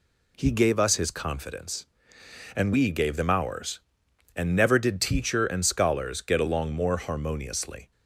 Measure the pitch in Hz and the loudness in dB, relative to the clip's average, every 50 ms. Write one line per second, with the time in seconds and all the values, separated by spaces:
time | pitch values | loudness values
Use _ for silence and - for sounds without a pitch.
0 | _ _ _ _ _ _ _ - - 131 120 110 117 113 107 107 104 107 - - | _ _ _ _ _ _ _ 0 0 0 4 6 4 4 6 4 4 2 2 0
1 | 104 - - - - 80 73 69 - - - 50 50 - - - - _ _ _ | 0 -4 -4 -6 -6 -4 -6 -6 -8 -10 -12 -12 -10 -10 -10 -10 -10 _ _ _
2 | _ _ - - - - - - - - - 104 101 101 98 135 135 104 78 - | _ _ -20 -20 -20 -20 -20 -18 -18 -8 -2 -2 0 2 4 2 2 2 2 0
3 | 78 76 76 80 80 87 95 95 76 58 50 50 - - - - _ _ _ _ | 0 0 0 -2 0 0 0 0 0 -4 -6 -8 -8 -10 -10 -12 _ _ _ _
4 | _ _ _ _ _ _ _ - 87 87 87 98 107 113 127 123 117 123 101 92 | _ _ _ _ _ _ _ -4 -2 0 4 4 6 6 4 4 4 0 0 0
5 | - - - 131 123 - - 117 113 - - 90 87 - - - 95 82 73 71 | -2 0 0 0 0 0 0 0 0 0 -2 0 0 0 2 2 2 2 2 0
6 | 65 65 64 - - - 85 80 80 80 82 80 80 78 78 80 87 90 90 87 | -4 -6 -8 -10 -2 0 2 2 2 0 0 -2 -2 -2 -2 -2 0 0 0 -2
7 | - - 82 76 76 78 78 73 67 62 - - - - - - - _ _ _ | -4 -6 -6 -4 -4 -4 -4 -6 -6 -8 -8 -8 -8 -8 -12 -16 -18 _ _ _
8 | _ | _